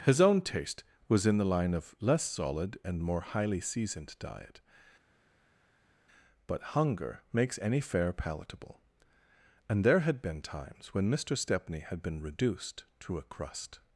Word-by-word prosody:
His 135 Hz, -1 st, +7 dB
own 190 Hz, +1 st, +9 dB
taste 180 Hz, -, -4 dB, 0.2 s
was 110 Hz, -1 st, +5 dB
in 105 Hz, -1 st, +6 dB
the 100 Hz, -2 st, +3 dB
line 90 Hz, -1 st, +2 dB
of 80 Hz, -, -6 dB
less -, -, +4 dB
solid 80 Hz, +9 st, -3 dB
and 90 Hz, -3 st, -4 dB
more 85 Hz, 0 st, 0 dB
highly 105 Hz, -1 st, -1 dB
seasoned 100 Hz, -9 st, -4 dB
diet; -, -, -12 dB, 1.9 s
but -, -, -3 dB
hunger 145 Hz, -, 0 dB
makes 120 Hz, +2 st, +2 dB
any 120 Hz, +8 st, +1 dB
fare 90 Hz, -7 st, 0 dB
palatable, 80 Hz, -3 st, -9 dB, 0.9 s
and 100 Hz, -3 st, +2 dB
there 190 Hz, -, +8 dB
had 160 Hz, -6 st, +1 dB
been 80 Hz, -4 st, -6 dB
times -, -, -12 dB
when 100 Hz, +2 st, +2 dB
Mister 145 Hz, 0 st, 0 dB
Stepney 85 Hz, -8 st, -1 dB
had 85 Hz, +2 st, -9 dB
been 80 Hz, -3 st, -5 dB
reduced 90 Hz, +7 st, -3 dB, 0.2 s
to -, -, -5 dB
a -, -, -9 dB
crust. -, -, -10 dB
95 Hz, 150 wpm, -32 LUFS, 85-125 Hz, 1.9 s, own